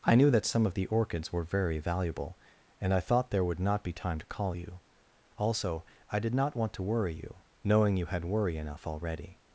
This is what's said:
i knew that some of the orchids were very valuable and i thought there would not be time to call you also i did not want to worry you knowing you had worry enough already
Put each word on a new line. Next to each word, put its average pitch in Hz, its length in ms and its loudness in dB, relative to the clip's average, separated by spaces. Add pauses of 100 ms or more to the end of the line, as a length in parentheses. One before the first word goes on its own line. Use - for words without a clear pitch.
i 117 120 6
knew 135 160 8
that 117 140 2
some 113 200 2
of 95 80 0
the 95 140 -2
orchids 107 440 -2
were 87 120 -2
very 82 360 0
valuable 82 580 -4 (420)
and 95 140 0
i 95 60 4
thought 123 300 0
there 95 160 0
would 87 140 -2
not 101 240 0
be 90 100 -4
time 82 260 -4
to - 60 -10
call 95 300 -4
you 87 260 -10 (580)
also 104 460 -2 (280)
i 107 80 0
did 117 140 -2
not 139 220 0
want 113 180 -2
to - 80 -8
worry 98 320 0
you - 240 -10 (280)
knowing 104 320 6
you 90 100 0
had 87 180 -4
worry 92 340 0
enough 76 280 -8
already 82 540 -6 (140)